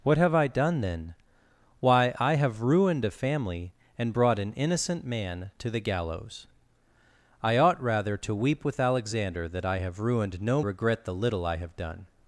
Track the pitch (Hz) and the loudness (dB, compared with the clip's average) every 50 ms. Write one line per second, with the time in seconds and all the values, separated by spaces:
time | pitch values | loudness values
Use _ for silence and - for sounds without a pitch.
0 | - 139 151 151 175 175 156 165 151 135 - 127 139 165 175 147 104 92 85 82 | 4 2 4 4 4 4 4 2 2 2 2 0 0 2 0 0 -2 -2 -2 -4
1 | 80 85 85 _ _ _ _ _ _ _ _ _ _ _ _ _ - 127 127 123 | -8 -10 -14 _ _ _ _ _ _ _ _ _ _ _ _ _ 4 6 6 6
2 | 123 123 - - 117 139 151 143 143 131 110 107 117 123 151 180 196 185 165 139 | 4 2 0 0 0 2 2 2 2 0 0 0 2 2 4 4 4 2 2 0
3 | 110 104 - - - 131 147 151 120 95 87 85 87 90 _ _ _ _ _ - | -2 -2 -2 -2 -2 -2 -2 -2 -2 -4 -4 -6 -8 -10 _ _ _ _ _ -4
4 | 120 117 107 120 123 120 113 104 101 104 107 127 139 160 180 165 - - 175 165 | -4 -2 2 4 4 4 4 2 -2 -4 -2 -2 0 0 0 0 0 -4 -4 -4
5 | - 127 120 113 101 90 87 90 92 98 _ _ - 117 110 117 101 110 95 90 | -4 -6 -4 -4 -4 -4 -6 -8 -10 -12 _ _ -6 -4 -4 -2 -2 0 -2 -2
6 | 85 82 80 - 104 107 - - - _ _ _ _ _ _ _ _ _ _ _ | -2 -4 -6 -8 -10 -14 -16 -18 -20 _ _ _ _ _ _ _ _ _ _ _
7 | _ _ _ _ _ _ _ _ - 113 117 123 151 180 170 - 131 120 110 107 | _ _ _ _ _ _ _ _ 0 2 4 6 6 4 4 2 0 0 0 0
8 | 95 104 104 101 - - 107 101 117 143 151 - - 147 - - 131 127 131 127 | 0 -2 -4 -4 -4 -4 -2 0 0 0 0 0 -2 -4 -2 0 0 2 2 0
9 | 110 110 110 113 101 95 82 87 82 82 87 90 87 92 95 92 92 92 87 98 | -2 -4 -4 -2 -2 -2 -4 -4 -6 -4 -6 -4 -2 -2 -2 -2 -2 -4 -4 -2
10 | 107 117 123 117 107 95 90 87 104 113 127 147 - 104 95 - 113 113 113 - | -2 0 0 0 0 -2 -4 -4 -2 0 0 0 0 -2 -4 0 0 0 0 0
11 | - - 90 90 110 120 107 92 87 85 82 80 87 80 - - 87 80 82 90 | -4 -8 -4 -2 -2 0 0 0 -2 -2 -2 -4 -6 -10 -8 -8 -8 -8 -8 -12
12 | 92 _ _ _ _ | -16 _ _ _ _